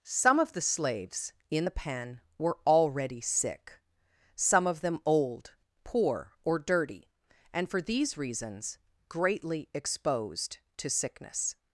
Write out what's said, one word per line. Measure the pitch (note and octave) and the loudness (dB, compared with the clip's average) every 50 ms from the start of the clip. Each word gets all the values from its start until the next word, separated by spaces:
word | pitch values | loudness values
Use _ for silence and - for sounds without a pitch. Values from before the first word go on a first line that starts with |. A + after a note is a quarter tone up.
| _ | _
Some | - - - - B3+ C#4 D#4 | -4 -2 4 6 6 6 6
of | D#4+ - - | 4 2 0
the | F3+ | -2
slaves | - - - - D#3 C3+ A#2 G#2 F#2 F#2+ - - - - _ _ _ _ | -2 -2 0 2 0 0 0 -2 -6 -8 -8 -8 -8 -8 _ _ _ _
in | D#3 D#3 E3+ | 0 0 0
the | F3+ | 0
pen | - - - D#3+ C3 B2 A#2+ B2 B2 B2 _ _ _ | -2 -4 -6 -4 -6 -6 -8 -10 -12 -16 _ _ _
were | - D#3 E3+ - - _ | -2 -2 -2 -2 0 _
already | D3 D#3 E3 E3 D3+ C3 C#3+ C3+ B2+ B2 A#2 | 6 8 8 6 4 2 -2 -4 -4 -6 -6
sick; | - - - - - A#2 D2 - _ - - _ _ _ _ _ _ _ _ _ _ _ _ | -6 -2 -2 0 -2 -2 -4 -8 _ -20 -20 _ _ _ _ _ _ _ _ _ _ _ _
some | - - - - F#3 F3+ | -2 0 4 4 4 4
of | F3+ E3+ D3+ | 2 -2 -2
them | F3+ F3 D#3+ D#3 _ | -2 -4 -4 -2 _
old, | D3+ D#3 D#3 C#3+ B2 A#2+ - - - _ _ _ _ _ _ _ | 4 4 4 4 2 -2 -10 -14 -20 _ _ _ _ _ _ _
poor | - - A#3+ G#3 D3+ A#2+ E2 C2+ - _ _ _ | -2 0 2 2 2 0 -2 -6 -12 _ _ _
or | D#3+ E3 D#3+ | 0 0 0
dirty, | D3 - F3+ F3 D#3 - G#2 - - _ _ _ _ _ _ _ _ _ | 2 2 2 2 2 0 -6 -16 -18 _ _ _ _ _ _ _ _ _
and | - E3+ F3+ | -4 -4 -2
for | F3+ - F#3 | 0 -2 -2
these | E3+ - A3+ B3+ D4 C#4 - | -2 0 0 0 0 -2 -2
reasons | D#3 C#3+ B2 A#2 - A#2+ A2 G2+ G2+ G#2+ - - _ _ _ _ _ _ | -4 -6 -4 -4 -6 -6 -8 -8 -8 -10 -10 -12 _ _ _ _ _ _
greatly | _ - E3 F3+ F#3 G#3+ - - E3 E3 D#3+ - _ - | _ -2 0 2 2 0 0 -2 -4 -4 -4 -6 _ -8
exposed | D3 - - - - _ D#3 C3+ A#2 A2 G2 D#2 - - - - - _ _ _ | -6 -4 -4 -6 -2 _ 0 0 0 -2 -4 -6 -8 -8 -8 -10 -16 _ _ _
to | - - C#3+ | -8 -6 -2
sickness. | - - - B2+ _ - - - - - - - - _ _ _ | -2 -2 -2 -4 _ -10 -18 -10 -8 -6 -6 -6 -8 _ _ _